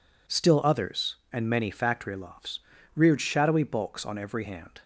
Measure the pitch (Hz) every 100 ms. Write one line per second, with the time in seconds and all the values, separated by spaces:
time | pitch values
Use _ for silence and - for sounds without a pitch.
0 | _ _ _ - 175 147 147 147 98 -
1 | - - _ 123 113 117 107 - 120 117
2 | - 95 87 - - - _ - _ -
3 | 165 139 - 147 156 160 139 113 98 -
4 | - 104 101 117 104 90 - -